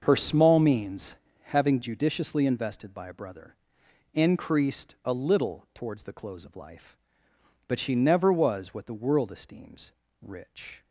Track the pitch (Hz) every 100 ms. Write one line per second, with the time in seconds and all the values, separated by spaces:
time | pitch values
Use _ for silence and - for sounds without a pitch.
0 | - 135 - 151 160 160 156 123 101 95
1 | - - _ _ - 143 143 131 117 110
2 | 151 - 165 151 139 120 110 - 104 98
3 | 90 90 95 90 - _ _ _ _ _
4 | _ 151 160 180 - 156 139 - - -
5 | 123 127 143 196 113 80 _ - 120 101
6 | - - 107 90 98 90 78 87 - _
7 | _ _ _ _ _ _ - 127 - 123
8 | 139 175 190 175 147 98 90 107 98 107
9 | 123 147 107 95 - - - - - _
10 | _ _ 104 92 - - - - _